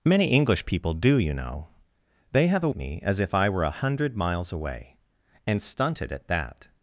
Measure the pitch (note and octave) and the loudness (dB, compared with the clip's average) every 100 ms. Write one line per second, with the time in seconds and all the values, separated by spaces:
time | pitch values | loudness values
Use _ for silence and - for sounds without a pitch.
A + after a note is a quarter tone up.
0 | E3 G3 E3+ B2+ C#3 F2+ - F2 E2 D#2+ | 2 2 4 4 4 2 0 -2 -2 2
1 | B2 C#3+ D#2+ C#2 B1 C#2 D#2 _ _ _ | 4 4 2 -2 -6 -8 -12 _ _ _
2 | _ _ _ C3 F3 F#3+ E3 - C2+ - | _ _ _ 2 2 2 0 -2 -8 -4
3 | - F#2+ F#2+ G2 G2+ F#2 D#2 - C3+ C#3 | -2 0 0 2 2 2 -2 0 -2 0
4 | D3 A2 F2 F2 F2+ E2+ D2+ A#1+ - _ | -2 -2 -2 -2 -4 -6 -6 -8 -14 _
5 | _ _ _ _ - G#2 - - C#3 D#3+ | _ _ _ _ -2 0 -2 -2 -2 -2
6 | - C#2+ - E2+ B1 - - _ | -6 -8 -2 -2 -2 -12 -20 _